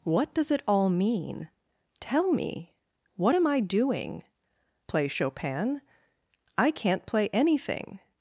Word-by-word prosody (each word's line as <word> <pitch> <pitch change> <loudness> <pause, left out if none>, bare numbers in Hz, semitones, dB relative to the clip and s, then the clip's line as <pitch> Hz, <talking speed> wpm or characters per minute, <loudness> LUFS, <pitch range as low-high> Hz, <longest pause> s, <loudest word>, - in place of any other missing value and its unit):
"What 180 - +1
does 315 -1 0
it 285 - +1
all 195 -2 +4
mean? 190 +1 -1 0.5
Tell 335 +6 +1
me! 170 - -3 0.4
What - - +3
am 355 -1 +4
I 285 -3 +3
doing? 225 +5 -1 0.6
play 150 -3 0
Chopin! 160 - -3 0.7
I 300 - +5
can't 190 - -1
play 215 -2 +1
anything! 280 -5 0
220 Hz, 125 wpm, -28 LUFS, 180-285 Hz, 0.7 s, I